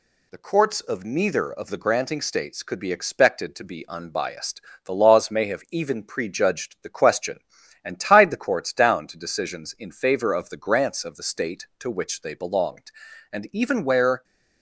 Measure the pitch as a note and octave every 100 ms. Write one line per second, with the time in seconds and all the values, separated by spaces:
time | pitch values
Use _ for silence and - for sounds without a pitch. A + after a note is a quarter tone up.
0 | _ _ _ F#2 - G3 G#3+ - - G#2
1 | G2 C#3+ G3+ C3+ D2 - - F#2+ G#2+ A#2
2 | C3 D3+ - - D2 - - G#2 F#2 F2
3 | - - B2+ - E2+ - G2+ E2+ - E2+
4 | E2+ D#2 C2 - - - - - - F#2+
5 | A2 A2+ - A2 G#2 F2+ - E3 C#3+ A#2
6 | - - A2 - G2 F2 - _ - -
7 | B2+ - - - _ _ _ _ G2 F2+
8 | - G#3 F#3+ C3+ - F2+ - - A#2+ F2+
9 | D#2 E2 E2 - F2 F2 D#2 - G2 -
10 | B2+ C3+ A#2 F2+ F2 D#2+ - A#2 C3 -
11 | E2+ D#2 - - E2 F#2+ - _ B2 F#2
12 | E2 - D#2+ D2 F2+ G2 D#2+ - - -
13 | - - _ G#2 G#2 G3+ A#3 B3+ C3+ B2+
14 | B2+ B2+ _ _ _ _